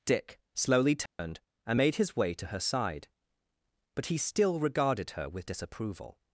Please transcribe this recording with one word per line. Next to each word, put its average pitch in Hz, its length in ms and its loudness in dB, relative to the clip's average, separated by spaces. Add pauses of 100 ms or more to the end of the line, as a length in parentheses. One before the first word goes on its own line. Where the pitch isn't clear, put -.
Dick - 340 0 (140)
slowly 135 420 4
turned 82 440 -8 (260)
and 117 140 2
made 143 180 4
his 202 200 0
way 92 200 2
to 98 120 -10
her 98 120 -6
side, 92 480 -4 (880)
but 139 120 -4
he 165 100 -2
still 185 420 2
regarded 135 520 0
her 73 160 -4
with 90 200 -8
disapproval. - 760 -8 (140)